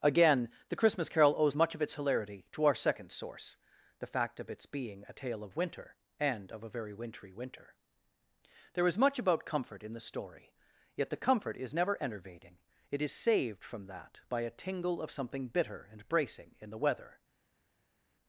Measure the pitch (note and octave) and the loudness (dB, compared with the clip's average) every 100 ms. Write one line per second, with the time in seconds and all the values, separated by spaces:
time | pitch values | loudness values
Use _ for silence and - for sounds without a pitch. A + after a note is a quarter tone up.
0 | D3+ D#3 E3 C3+ A#2 - _ E3+ A3 - | 4 6 6 6 0 -8 _ 2 2 4
1 | D#3+ D#3+ D3 D#3 D3+ C3+ E3 D#3 D3+ - | 0 6 6 8 2 4 2 2 -2 0
2 | C#3+ B2+ G#2 G2+ _ - D3+ C3 D#3 C3 | 2 0 -2 -10 _ 2 4 6 2 0
3 | F2+ - G2+ - - - _ _ _ _ | -4 -4 -4 -8 -12 -12 _ _ _ _
4 | B2+ C3 A#2 - G#2+ G#2+ - C#3+ A#2+ G2 | -6 -2 -2 -4 -10 -8 -6 -6 -6 -8
5 | G2+ - C3 A2 G#2 D3 F3 - - _ | -14 -8 -6 -6 -6 -4 -4 -6 -16 _
6 | _ _ D3 A2+ F#2+ A2 A2 A#2+ G#2+ G#2 | _ _ -2 -2 -8 -10 -8 -6 -6 -8
7 | A#2 A2 G2 F#2+ B2+ - - _ _ _ | -10 -10 -16 -10 -10 -12 -20 _ _ _
8 | _ _ _ _ _ - - - F3+ F3 | _ _ _ _ _ -20 -8 2 2 4
9 | C4+ C4+ F#3 E3 - D3 B2 G2+ G#2+ A2+ | 2 4 2 0 0 -2 -2 -10 -10 -8
10 | - C3 G2 E2 - _ _ _ _ - | -6 -6 -8 -14 -20 _ _ _ _ -4
11 | C3+ D3 - B3 - G#2+ B2+ D#3 F3+ G3 | -4 0 2 2 0 -6 -4 0 0 0
12 | C3+ G#2+ F2+ F2 F2 F2 _ _ _ C#3+ | -4 -6 -12 -16 -20 -20 _ _ _ -2
13 | D3 - A#3 G#3+ B2 G2+ - G#2+ G2 F#2 | 0 2 4 4 2 -6 -10 -10 -10 -12
14 | F2 - _ A#2+ A#2 - F#3 F#3 F3 E3+ | -14 -20 _ -2 -2 -4 -6 -2 -2 -2
15 | D#3 - B2+ C3+ B2+ C3+ A#2 F#2+ - G#2+ | -4 -4 -4 -4 -2 -2 -2 -6 -14 -20
16 | - E3 C#3+ - F2 _ G#2+ A2 C#3 B2+ | 0 0 2 -4 -6 _ -12 0 0 0
17 | - - _ _ _ _ _ _ _ _ | -8 -20 _ _ _ _ _ _ _ _
18 | _ _ | _ _